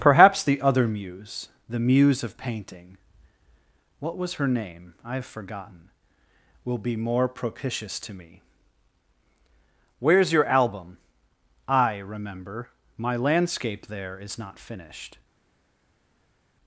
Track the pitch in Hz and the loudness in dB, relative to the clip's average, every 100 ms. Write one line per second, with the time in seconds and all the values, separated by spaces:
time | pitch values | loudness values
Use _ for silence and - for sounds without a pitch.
0 | 147 139 196 - - 139 139 131 117 104 | 6 10 8 8 0 2 2 4 2 -2
1 | 95 90 104 - - _ - 117 120 131 | -6 -12 -14 -16 -16 _ -8 -2 4 6
2 | 143 127 113 - 123 110 - 90 87 98 | 6 4 -4 -8 -8 -8 -10 -16 -20 -20
3 | _ _ - _ _ _ _ _ _ _ | _ _ -20 _ _ _ _ _ _ _
4 | 156 180 180 - 139 123 98 85 87 - | -8 -4 -6 -2 0 0 -2 -12 -20 -18
5 | 117 131 123 110 98 104 95 87 87 _ | -8 -8 -6 -12 -10 -10 -12 -18 -20 _
6 | _ _ _ _ _ _ 123 120 110 113 | _ _ _ _ _ _ -6 -4 -4 -2
7 | 117 120 127 - 120 - 135 - 104 - | 0 2 0 -2 -8 -6 -8 -8 -10 -12
8 | - 95 85 - _ _ _ _ _ _ | -12 -16 -18 -20 _ _ _ _ _ _
9 | _ _ _ _ _ _ _ _ _ _ | _ _ _ _ _ _ _ _ _ _
10 | 135 190 165 160 131 131 123 98 87 92 | 4 4 6 2 4 4 2 -2 -14 -20
11 | _ _ _ _ _ _ - 135 120 104 | _ _ _ _ _ _ 0 2 2 -2
12 | 98 107 104 92 95 107 120 _ _ - | -10 -10 -10 -10 -10 -12 -12 _ _ -8
13 | 120 123 131 165 175 - 120 101 - 104 | -4 -2 0 2 0 -2 -6 -8 -12 -10
14 | 95 92 101 - 101 - - 101 80 - | -10 -10 -12 -12 -12 -14 -14 -14 -14 -16
15 | - - _ _ _ _ _ _ _ _ | -18 -20 _ _ _ _ _ _ _ _
16 | _ _ _ _ _ _ | _ _ _ _ _ _